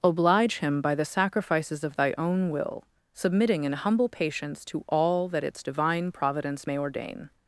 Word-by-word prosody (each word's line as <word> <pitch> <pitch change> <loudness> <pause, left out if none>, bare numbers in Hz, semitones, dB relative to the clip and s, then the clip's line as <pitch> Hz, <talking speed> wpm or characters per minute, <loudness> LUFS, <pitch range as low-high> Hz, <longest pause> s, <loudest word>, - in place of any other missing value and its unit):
Oblige 180 +6 +5
Him 145 -4 0
by 145 0 +1
the 155 +1 0
sacrifices 165 -4 0
of 150 -2 -4
thy 140 -2 +2
own 180 +3 +1
will, 145 -2 -4 0.3
submitting 190 -3 +2
in 140 - -1
humble 225 +10 +2
patience 155 -6 -4
to 160 - -6
all 175 +4 +2
that 155 -4 -2
its - - -6
divine 165 +5 0
Providence 140 0 -3
may 140 -2 -2
ordain. 145 -1 -6
160 Hz, 170 wpm, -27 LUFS, 145-180 Hz, 0.3 s, Oblige